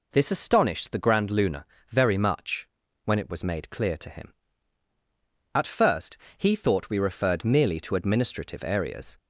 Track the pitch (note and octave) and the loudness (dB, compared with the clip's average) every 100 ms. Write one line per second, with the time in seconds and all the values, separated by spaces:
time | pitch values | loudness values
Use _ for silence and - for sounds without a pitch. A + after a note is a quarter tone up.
0 | _ - - F#3+ - A#3 B2+ D#2+ - G#2 | _ 0 0 0 4 4 4 -2 -6 0
1 | A2+ A2 G2+ G#2 F#2+ C#2+ - _ _ A#2+ | 2 2 2 2 2 -2 -12 _ _ 2
2 | B2+ G2 G#2 E2 - - - _ _ _ | 2 2 0 -2 -6 -10 -10 _ _ _
3 | - G#2+ - F2 F2+ E2 - - G#2 D#2+ | -2 -2 -2 -6 -4 -6 -8 -4 -4 -4
4 | - - - _ _ _ _ _ _ _ | -10 -14 -18 _ _ _ _ _ _ _
5 | _ _ _ _ _ - - - A3 D#2+ | _ _ _ _ _ -4 -4 2 2 2
6 | - - - _ G3 G#3 - F#2+ - G2+ | -6 -14 -20 _ 0 2 2 0 0 0
7 | G2 - G2 F2 A2+ C#3 B2 E2 - F#2 | 0 0 0 0 2 2 2 0 -2 -2
8 | G2 A2 B2 - - - C#2 G2+ D2+ - | 2 0 0 -4 -10 -8 -4 -2 -2 -6
9 | - - | -8 -8